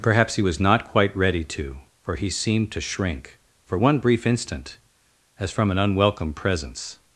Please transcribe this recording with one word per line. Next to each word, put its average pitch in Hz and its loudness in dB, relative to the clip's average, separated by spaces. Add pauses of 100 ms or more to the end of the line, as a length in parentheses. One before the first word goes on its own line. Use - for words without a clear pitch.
Perhaps 113 4
he - -2
was 90 0
not 101 4
quite 101 2
ready 92 2
to, 69 -8 (240)
for 90 -6
he 95 -4
seemed 107 -2
to - -8
shrink, - -6 (260)
for 92 -4
one 131 2
brief 120 2
instant, 117 -4 (640)
as 98 -4
from 104 2
an 92 0
unwelcome 98 2
presence. - -6 (160)